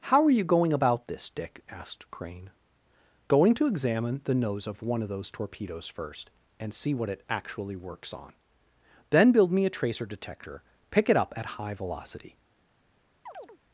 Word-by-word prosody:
"How 275 +3 +6
are 300 - +6
you 235 -6 +4
going 170 -2 +3
about 125 -4 +1
this, - - -6
Dick?" - - -11
asked - - -14
Crane. 90 +1 -14 0.8
"Going 160 +11 +6
to 300 +6 +1
examine 125 - -1
the 135 - -1
nose 105 -5 -2
of 105 -2 -9
one 115 0 -3
of 105 - -8
those 100 0 +1
torpedoes 95 -5 -9
first, - - -11 0.3
and 110 -1 -7
see 145 +6 +6
what 115 -5 -4
it 95 - -10
actually 100 -1 -6
works 90 -1 -7
on. - - -12 0.8
Then 205 +11 +8
build 205 -7 +5
me 190 +1 +2
a 190 - -1
tracer 120 -2 -2
detector 105 0 -13 0.3
pick - - +2
it - - +6
up - - -1
at - - -9
high 105 0 -7
velocity. 95 -3 -9
115 Hz, 170 wpm, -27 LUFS, 100-155 Hz, 0.8 s, Then